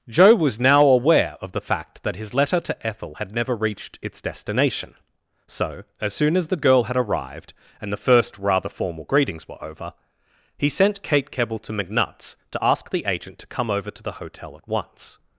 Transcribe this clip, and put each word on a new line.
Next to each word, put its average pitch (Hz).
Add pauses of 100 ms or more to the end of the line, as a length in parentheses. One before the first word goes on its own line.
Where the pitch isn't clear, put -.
Joe 175
was 147
now 139
aware 127
of 95
the 101
fact -
that 98
his 104
letter 139
to -
Ethel 80
had 98
never 117
reached 107
its -
destination, 104 (540)
so, 78 (160)
as 107
soon 151
as 175
the -
girl 131
had 117
arrived 80 (280)
and 101
the 101
first 120
rather 98
formal 85
greetings 110
were -
over, 80 (640)
he 143
sent 202
Kate -
Kebble 113
to -
McNutt's 104 (160)
to -
ask -
the 180
agent 92
to -
come 117
over 101
to -
the 101
hotel 80
at -
once. - (180)